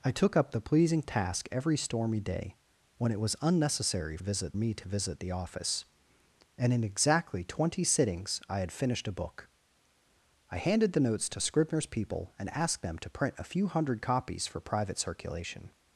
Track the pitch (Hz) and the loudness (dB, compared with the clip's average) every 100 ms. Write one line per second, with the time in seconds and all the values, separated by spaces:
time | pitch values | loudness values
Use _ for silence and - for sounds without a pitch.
0 | 131 - 202 165 135 113 - 156 170 165 | -2 4 4 6 2 -2 2 4 6 2
1 | - 117 92 - - 127 156 151 - 117 | 2 0 2 0 -2 -2 0 0 0 0
2 | 113 110 101 90 92 - _ _ _ _ | 2 0 0 -4 -6 -12 _ _ _ _
3 | 120 104 110 - 151 175 147 - - 95 | 0 2 0 2 4 4 4 0 0 0
4 | 78 80 95 98 90 98 113 107 92 101 | -2 -4 -2 -2 -2 -2 -2 -2 -4 -4
5 | 95 73 90 90 87 - - - - _ | -2 -4 -4 -4 -4 -6 -4 -6 -8 _
6 | _ _ _ _ _ - 123 123 110 95 | _ _ _ _ _ 0 2 2 0 0
7 | 147 160 - 95 87 - 160 - 170 - | 4 4 2 -6 -6 0 0 0 0 4
8 | 117 87 98 - - 98 90 - 131 120 | 2 0 -6 -8 -4 -4 -4 -2 -2 -2
9 | - 87 85 - - _ _ _ _ _ | -4 -6 -8 -8 -20 _ _ _ _ _
10 | _ _ _ _ _ - 165 220 220 165 | _ _ _ _ _ -4 2 4 4 4
11 | 127 107 - - - 151 156 160 - 117 | 4 2 -2 -4 0 2 2 0 -2 -4
12 | 101 85 92 - 98 151 165 - 92 82 | -2 -4 -6 -8 -6 -2 -2 -2 -4 -6
13 | - - 135 - - 175 196 160 151 113 | -10 -4 -4 -4 -6 -2 0 0 0 -2
14 | - 127 - 85 - - - 107 101 - | 0 0 0 -8 -6 -8 -2 -2 -2 -4
15 | - 85 82 85 90 - 82 _ _ | -6 -6 -6 -6 -8 -12 -16 _ _